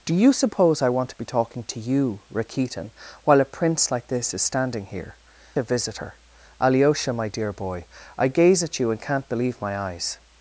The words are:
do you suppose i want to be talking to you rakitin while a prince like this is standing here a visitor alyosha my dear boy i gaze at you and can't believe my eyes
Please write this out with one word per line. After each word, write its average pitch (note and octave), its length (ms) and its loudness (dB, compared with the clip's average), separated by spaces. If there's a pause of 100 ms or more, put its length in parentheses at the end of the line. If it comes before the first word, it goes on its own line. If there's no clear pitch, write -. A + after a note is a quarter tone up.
do E3 120 -2
you A#3 180 6
suppose F3+ 480 2
i C3 80 4
want B2 200 0
to - 60 -18
be - 100 -8
talking A#2 400 -2
to - 140 -10
you A#2+ 420 0 (120)
rakitin A2+ 580 -4 (320)
while C#3+ 160 6
a C3+ 60 4
prince - 460 -2
like B2 160 -4
this B2 260 -4
is F#2+ 80 -4
standing B2 460 -4
here F2+ 300 -12 (400)
a C#3 60 0
visitor - 520 -4 (460)
alyosha C3+ 500 4
my A#2 160 -4
dear G#2+ 240 -4
boy F#2 340 -8 (320)
i C3+ 120 2
gaze F3 340 6
at - 160 -8
you A#2 120 0
and A2 100 -4
can't C#3 260 -4
believe B2 340 -4
my G2+ 160 -4
eyes F#2 420 -8 (220)